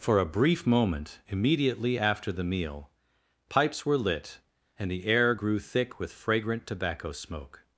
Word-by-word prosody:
For 110 -4 +4
a 95 - +4
brief 140 - +2
moment 105 -11 +1
immediately 125 +2 +1
after 105 -1 +1
the 90 -1 -5
meal, 80 -5 -4 0.6
pipes 145 +2 +2
were 145 -1 +3
lit, 115 - -3 0.4
and 95 - -4
the 90 0 -5
air 120 +2 +5
grew 105 -1 -1
thick 125 +4 -3
with - - -7
fragrant 115 0 -1
tobacco - - -5
smoke. - - -12
110 Hz, 155 wpm, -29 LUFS, 95-125 Hz, 0.6 s, air